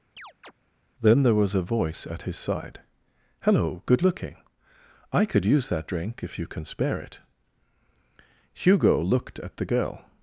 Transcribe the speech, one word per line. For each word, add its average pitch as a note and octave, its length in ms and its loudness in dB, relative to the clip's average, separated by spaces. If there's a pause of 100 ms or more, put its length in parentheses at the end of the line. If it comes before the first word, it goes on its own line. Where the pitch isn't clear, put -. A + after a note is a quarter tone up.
(1000)
Then A#2 220 6
there B2 120 4
was G2+ 200 2
a F#2+ 80 2
voice F#2 460 -2
at E2 140 -8
his F2+ 140 -6
side. - 440 -6 (600)
"Hello, F2+ 420 2
good B2+ 180 4
looking. F3 360 -2 (760)
I E3+ 140 2
could F#2 180 2
use B2+ 240 2
that D#2 200 -2
drink F2+ 360 -6
if - 160 -8
you E2 80 -4
can D#2+ 180 -8
spare A#2 360 -4
it." - 200 -14 (1300)
Hugo A2+ 480 4
looked G#2 380 -2
at - 160 -10
the F#2 100 -4
girl. F2+ 380 -2 (180)